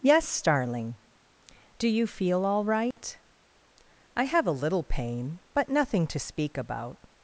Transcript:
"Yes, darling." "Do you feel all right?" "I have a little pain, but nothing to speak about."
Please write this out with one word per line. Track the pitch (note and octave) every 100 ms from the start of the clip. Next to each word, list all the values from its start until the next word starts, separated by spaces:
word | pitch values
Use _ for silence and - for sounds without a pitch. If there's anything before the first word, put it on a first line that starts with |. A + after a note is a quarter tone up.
"Yes, | C4 D#4 D#4+ -
darling." | - C#3+ B2 A#2+ A2+ A#2 _ _ _ _ - - - -
"Do | A#3
you | A3 A#3
feel | - F3+ F3+
all | G3 G#3
right?" | G#3 A3 A#3+ - - - _ _ _ _ _ _ - _ _ -
"I |
have | C4+ E4 A3
a | C#3
little | D3 F#3
pain, | - - A#2+ A#2+ B2+ E3+ _
but | C#4+ -
nothing | C#4+ C4+ G3 D#3+
to | C#3+
speak | - - D3+ -
about." | A#2+ A#2 A#2 - - _